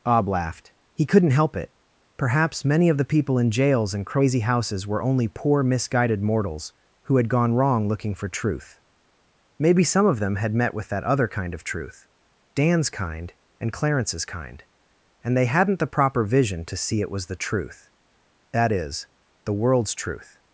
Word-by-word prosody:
Ob 115 -4 +3
laughed. 90 -4 -5 0.2
He 155 - 0
couldn't 180 -1 +6
help 155 +4 +3
it. - - -7 0.4
Perhaps 150 +4 0
many 160 +5 +5
of 160 - +2
the 140 - +1
people 135 -2 +1
in 120 -1 +3
jails 125 -4 +2
and 100 -1 -5
crazy 135 +1 +2
houses 110 -4 -1
were 105 +1 -3
only 130 -1 +1
poor 145 +6 +1
misguided 120 -3 +1
mortals 105 -7 -2 0.3
who 135 - +2
had 120 -3 +2
gone 120 -1 +2
wrong 125 -4 +2
looking 105 0 -3
for 100 +1 -7
truth. - - -5 0.8
Maybe 175 +5 +5
some 190 +6 +4
of 150 - +3
them 100 -1 -1
had 110 +1 -2
met 120 0 +1
with 110 -1 -8
that 100 -1 -4
other 135 -2 +2
kind 90 -4 -7
of 80 - -11
truth - - -9 0.5
(Dan's 155 0 +3
kind 85 -3 -8 0.3
and 115 - -4
Clarence's 125 - -1
kind) - - -12 0.6
and 125 +1 0
they 125 0 +4
hadn't 190 +8 +2
the 160 - 0
proper 135 -5 +1
vision 100 -8 +1
to 95 - -9
see 105 +2 -1
it - - -5
was 100 -2 -6
the 95 - -8
truth - - -6 0.6
(that 115 -1 +2
is, 85 -8 -4 0.4
the 105 - -2
world's 120 0 +2
truth). - - -9
120 Hz, 180 wpm, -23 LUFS, 105-140 Hz, 0.8 s, couldn't